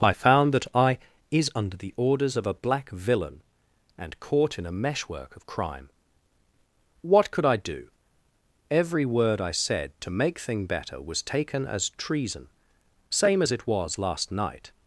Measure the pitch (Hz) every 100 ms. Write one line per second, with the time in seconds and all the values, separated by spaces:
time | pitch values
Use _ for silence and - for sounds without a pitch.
0 | 104 90 131 135 143 131 - 123 131 131
1 | - _ _ 156 143 117 101 92 98 -
2 | 123 135 135 123 101 92 120 135 135 92
3 | 95 117 78 - _ _ _ _ _ -
4 | 85 - - 147 151 - 85 92 131 147
5 | - 76 67 - - - 87 67 67 _
6 | _ _ _ _ _ _ _ _ _ _
7 | 170 196 202 - 147 113 90 69 60 _
8 | _ _ _ _ _ _ _ 156 170 170
9 | 135 117 113 104 90 87 - 101 71 _
10 | - 92 156 165 - 110 92 85 - 64
11 | 76 82 - 135 151 139 113 104 - -
12 | - 156 113 71 64 _ _ _ _ _
13 | _ - 202 196 151 117 - 104 82 -
14 | 95 80 - 98 95 62 - _